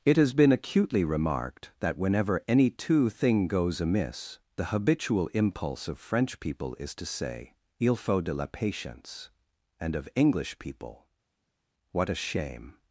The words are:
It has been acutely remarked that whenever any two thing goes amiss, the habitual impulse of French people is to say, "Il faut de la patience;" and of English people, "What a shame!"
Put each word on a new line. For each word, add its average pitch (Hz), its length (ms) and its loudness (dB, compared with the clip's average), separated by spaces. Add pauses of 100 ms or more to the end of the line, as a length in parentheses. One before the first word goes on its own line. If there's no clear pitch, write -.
It 151 140 6
has 139 160 4
been 143 180 8
acutely 131 520 2
remarked 76 640 -2 (100)
that 82 180 -2
whenever 95 500 2
any 127 240 4
two 147 400 2
thing 110 360 2
goes 87 320 0
amiss, 85 600 -2 (160)
the 87 100 -4
habitual 107 600 0
impulse 92 600 -2
of 76 120 -8
French 123 400 -2
people 67 400 -6
is 71 160 -10
to - 100 -12
say, 62 480 -10 (260)
"Il 120 160 2
faut 95 280 -2
de 82 100 -4
la 69 140 -4
patience;" - 800 -8 (500)
and 82 160 -4
of 73 200 -6
English 123 420 0
people, - 480 -14 (840)
"What 90 180 -2
a 92 60 -2
shame!" 65 600 -8 (140)